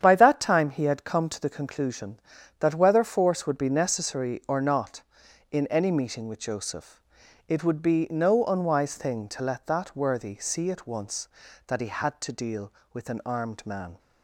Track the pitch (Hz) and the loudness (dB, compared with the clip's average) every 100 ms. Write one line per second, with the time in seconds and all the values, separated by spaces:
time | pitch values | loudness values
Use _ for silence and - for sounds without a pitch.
0 | 190 190 240 285 - 175 147 - 147 143 | 8 10 8 8 2 4 2 0 0 0
1 | - 170 165 - 143 - 143 - 135 - | 0 -2 -2 -4 -6 -6 -8 -2 -4 -4
2 | 101 104 _ - - _ 156 156 185 220 | -12 -14 _ -20 -20 _ 0 4 6 6
3 | 226 - 180 170 - 143 135 143 175 - | 2 2 2 2 -4 -2 0 0 0 -2
4 | 160 139 123 120 - 135 139 139 104 - | -4 -4 -4 -6 -2 0 2 0 -2 -14
5 | _ _ - - _ 147 143 156 185 160 | _ _ -20 -20 _ -4 0 2 2 0
6 | 123 - 110 107 - 104 - 80 - - | -2 -6 -10 -8 -6 -6 -8 -10 -14 -20
7 | _ _ - _ _ 160 170 156 165 165 | _ _ -20 _ _ 0 0 0 2 2
8 | 160 160 175 226 - 185 170 147 143 - | 0 0 4 4 2 0 2 0 0 -4
9 | 139 117 104 - 131 123 - 165 185 139 | -6 -6 -8 -6 -6 -6 -4 -4 -4 -4
10 | 139 123 107 101 - - 175 180 - 113 | -2 -2 -6 -10 -6 -4 -4 -6 -6 -8
11 | 98 - - - - - - 123 113 - | -6 -10 -12 -20 -20 -20 -6 -4 -4 -4
12 | 147 - - 123 117 107 101 _ _ 123 | -6 -6 -12 -8 -6 -6 -10 _ _ -12
13 | - 113 - 120 113 107 107 98 90 85 | -8 -8 -6 -6 -6 -8 -10 -8 -10 -16
14 | _ _ | _ _